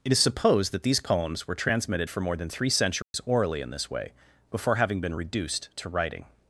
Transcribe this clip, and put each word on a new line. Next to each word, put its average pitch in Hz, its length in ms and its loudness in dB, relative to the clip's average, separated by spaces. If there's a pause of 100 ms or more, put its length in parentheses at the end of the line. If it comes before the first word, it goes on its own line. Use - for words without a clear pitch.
It 131 80 0
is 131 80 6
supposed 123 520 4
that 95 100 -4
these 131 180 2
poems 82 480 -2
were 90 60 -4
transmitted 90 560 0
for - 140 -4
more 87 160 0
than 85 100 -4
three - 240 -2
centuries - 560 0
orally 95 360 2
in 62 100 -8
this 69 180 -8
way, 52 240 -8 (380)
before 110 240 2
having 104 260 2
been 85 140 -2
reduced 85 600 -4
to - 120 -10
writing. 82 380 -2 (240)